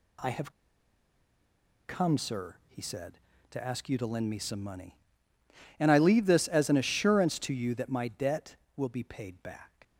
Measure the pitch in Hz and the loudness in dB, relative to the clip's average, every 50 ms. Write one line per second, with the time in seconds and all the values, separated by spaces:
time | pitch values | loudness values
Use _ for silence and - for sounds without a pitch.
0 | _ _ _ - - 131 117 - 147 - _ _ _ _ _ _ _ _ _ _ | _ _ _ -6 -6 -4 -4 -4 -8 -10 _ _ _ _ _ _ _ _ _ _
1 | _ _ _ _ _ _ _ _ _ _ _ _ _ _ _ _ _ - - - | _ _ _ _ _ _ _ _ _ _ _ _ _ _ _ _ _ -16 -4 -2
2 | 185 170 151 127 - - 117 101 92 85 - _ _ _ _ - - - - 95 | 0 2 2 0 0 -6 -6 -8 -8 -10 -16 _ _ _ _ -14 -12 -10 -10 -10
3 | 85 95 - _ _ _ _ _ _ _ - - 117 127 123 - - - 135 120 | -12 -14 -18 _ _ _ _ _ _ _ -12 -8 -6 -6 -6 -6 -4 -4 -2 -2
4 | 123 110 117 113 113 107 107 101 - - 120 101 101 101 95 92 90 90 _ _ | -2 -4 -4 -4 -4 -4 -4 -6 -8 -8 -8 -8 -8 -8 -10 -12 -14 -18 _ _
5 | _ _ _ _ _ _ _ _ _ _ _ - - - - _ 151 151 147 147 | _ _ _ _ _ _ _ _ _ _ _ -20 -20 -20 -6 _ 4 6 6 8
6 | 156 175 214 240 208 185 175 156 - - 170 151 147 - 147 139 123 - - - | 8 8 6 6 6 6 4 4 4 2 2 2 4 4 2 2 2 0 -4 0
7 | - 208 208 202 180 156 - - - - 139 123 120 120 120 113 123 120 135 123 | 2 4 4 4 4 2 0 -4 -6 -6 -4 -2 -2 -2 -2 -4 -4 -4 -4 -4
8 | 120 120 104 - 135 135 151 156 _ - - _ _ _ _ - 139 123 117 123 | -4 -6 -6 -2 -2 -2 -2 -2 _ -14 -20 _ _ _ _ -6 -6 -4 -4 -8
9 | 117 _ - - 110 95 90 90 _ 90 73 - - _ _ _ - _ _ | -10 _ -12 -14 -14 -14 -14 -14 _ -16 -16 -16 -20 _ _ _ -20 _ _